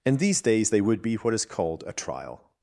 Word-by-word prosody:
In 130 +1 +3
these 195 +3 +2
days 110 -2 +3
they 105 - +3
would 110 +2 +1
be 115 0 -1
what 115 +1 -1
is 110 - 0
called 80 -1 -5
a - - -10
trial. - - -9
115 Hz, 250 wpm, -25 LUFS, 110-120 Hz, -, In